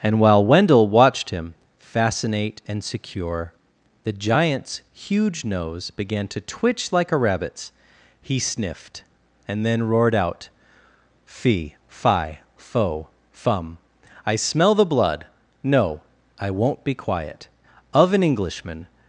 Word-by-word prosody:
And 110 +1 +2
while 105 -2 +7
Wendell 115 - +7
watched 120 +5 +5
him, 85 -2 -8 0.3
fascinate 110 -2 -2
and 105 -1 -6
secure, 85 -4 -7 0.5
the 110 - -3
Giant's 130 +6 0
huge 200 - -2
nose 90 -4 -6
began 105 -1 -5
to - - -8
twitch 245 +1 -2
like 175 -1 +1
a 160 - +3
rabbit's, 105 - -2 0.5
he 135 -2 -3
sniffed, - - -5 0.4
and 105 +2 -4
then 115 0 +1
roared 115 +1 +3
out, 90 -5 -2 0.8
"Fee, 85 - -2
fi, 75 -1 -1 0.2
fo, 80 +1 -3 0.2
fum! 85 -1 -3 0.5
I 105 +1 +1
smell 170 - +3
the 215 -1 +5
blood 145 -8 0 0.4
no, 120 - +1 0.4
I 100 0 -4
won't 115 +9 -1
be 140 - -1
quiet! 85 -10 -7 0.5
of 170 +7 +6
an 195 -2 +4
Englishman. 90 - -3
110 Hz, 125 wpm, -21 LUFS, 95-135 Hz, 0.8 s, while